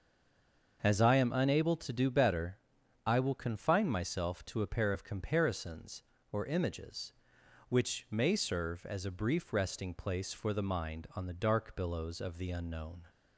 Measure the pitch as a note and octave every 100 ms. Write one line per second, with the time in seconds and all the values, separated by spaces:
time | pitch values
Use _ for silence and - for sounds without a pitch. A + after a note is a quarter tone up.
0 | _ _ _ _ _ _ _ _ G#2 G#2
1 | A#2 C3+ A#2+ B2 C3+ D3 D#3+ E3 - A#2
2 | C3+ B2+ A#2+ E2+ E2+ F#2+ _ _ _ _
3 | A2 B2 C3 C3+ B2 G#2+ - F3 G#3 F#2+
4 | F2+ - F2 F2 - A2+ G2+ - G#2+ F#2+
5 | - G2 - D#3+ D#3 F#2+ F2 D#2+ - -
6 | _ _ _ G#2 C3 E3 A#2+ - - -
7 | - _ _ _ - - - B2 - -
8 | - A2 C#3 G#3 - F2+ E2+ E2+ G2 G2+
9 | F#2 F2 A2 E3+ - G2+ F#2+ - F#2 E2
10 | - F#2 F#2 - G#2+ G#2 G2 F2+ D#2+ D#2+
11 | E2 - F2+ F2 A2 A2 - - F2 E2+
12 | E2 E2+ F#2+ E2+ F#2 F2 E2+ E2 D#2+ E2+
13 | E2+ _ _